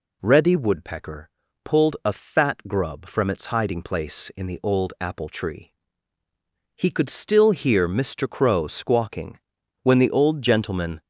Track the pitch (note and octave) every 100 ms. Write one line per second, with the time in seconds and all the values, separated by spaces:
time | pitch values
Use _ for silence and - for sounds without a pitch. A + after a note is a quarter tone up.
0 | _ _ G2+ C#3+ E3 F3+ A2+ E2+ - D#2+
1 | - D2+ D2+ _ _ _ - D#3 D#3 -
2 | - - - - C#3+ - G2 G2 E2 D2
3 | - - G2 - - A2+ G#2+ E2+ - F2+
4 | D#2 - - - F#2 F2+ G#2 G2 F#2 -
5 | F2+ - D#2 - E2+ D2+ - _ _ _
6 | _ _ _ _ _ _ _ _ - -
7 | B2+ - - G#3 A3 F3 C3+ G2+ F2 G2+
8 | C3+ - C3+ - C3 F#2 D2+ - - A#2
9 | G#2+ - F2 - _ _ _ _ B2+ B2+
10 | B2+ C3 D3 D#3 A#2 A2 G#2+ F#2 E2+ D#2+